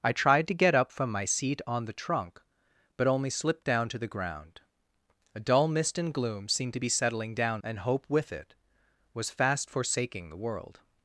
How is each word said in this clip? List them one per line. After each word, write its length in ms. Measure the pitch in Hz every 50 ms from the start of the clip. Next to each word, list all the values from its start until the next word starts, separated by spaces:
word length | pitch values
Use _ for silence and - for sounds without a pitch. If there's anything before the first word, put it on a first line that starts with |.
| -
I 100 | 117 123
tried 340 | - - 143 139 147 160
to 60 | - 190
get 200 | 170 180 180 151
up 180 | 131 131 -
from 200 | - - 135 120
my 140 | 107 101 101
seat 360 | - - - 139 131 139 - -
on 180 | - 120 120 117
the 80 | 110 104
trunk, 480 | - - - 170 131 95 85 _ - _ _ _ _ _ _ _ _ _ _ _
but 100 | - 123
only 220 | 131 131 135 135 135
slipped 340 | - - - 156 160 _ _
down 240 | 139 123 117 117 113
to 100 | - 110
the 80 | 113
ground. 540 | 104 - 104 92 87 78 73 73 82 _ - _ _ _ _ _ _ _ _ _ _ _ _ _ _ _
A 40 | 110
dull 280 | 110 - 127 135 151
mist 300 | 160 156 156 160 - -
and 160 | 180 170 165 147
gloom 360 | 135 123 117 107 101 101 107
seemed 240 | - - 131 123 120
to 60 |
be 120 | 131 123 120
settling 460 | - - 123 117 117 113 110 113 113
down 280 | 117 117 113 113 107 -
and 160 | 113 110 101
hope 260 | 90 123 131 135 _ -
with 240 | 143 156 147 - -
it, 220 | 71 - _ - _ _ _ _ _ _ _ _ _ _ _ _
was 180 | 117 110 -
fast 380 | - - 127 131 143 135 - -
forsaking 600 | - 135 123 - - 123 123 120 - 98 87 80
the 80 | 78
world. 420 | 90 107 117 110 92 - - - - _ _ _ _